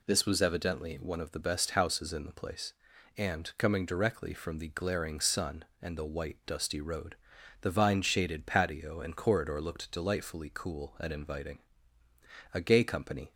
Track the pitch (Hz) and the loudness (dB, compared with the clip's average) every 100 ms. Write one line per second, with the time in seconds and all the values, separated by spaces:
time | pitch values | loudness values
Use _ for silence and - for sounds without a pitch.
0 | - 98 - 92 92 85 92 92 82 78 | 4 2 4 4 4 4 0 -2 -6 -8
1 | 85 82 69 - 78 87 - 98 87 - | -4 -4 -4 -4 -2 0 2 4 4 0
2 | 78 80 73 - - - - _ _ - | -4 -6 -8 -10 -10 -8 -10 _ _ -20
3 | - - 101 80 85 - 110 101 90 87 | -16 -4 -4 -2 -8 0 2 2 0 0
4 | 110 - - - - 80 80 - 90 90 | 0 0 -8 -6 -6 -6 -6 -4 -2 0
5 | 80 76 - - 76 78 - _ 87 80 | -2 0 0 2 -2 -8 -16 _ -8 -6
6 | 78 80 78 - - 76 - 76 76 80 | -4 -4 -6 -8 -10 -4 -4 -4 -4 -6
7 | 82 - - - - - 98 87 104 98 | -8 -16 -20 -20 -20 -4 0 6 6 6
8 | 92 - 87 76 - 95 90 73 76 80 | 4 2 0 -2 2 4 4 -2 -8 -8
9 | 82 82 - 95 76 73 80 - - 87 | -8 0 4 4 2 -4 -4 -6 -8 -4
10 | 87 101 - 82 76 - 92 76 71 - | 0 -2 -2 -10 -10 -8 -6 -6 -8 -6
11 | 82 73 73 71 71 69 _ _ _ _ | -6 -6 -6 -6 -8 -12 _ _ _ _
12 | _ _ - - - 95 85 117 - 78 | _ _ -20 -20 -6 -4 6 6 8 -2
13 | 69 67 69 | -4 -8 -8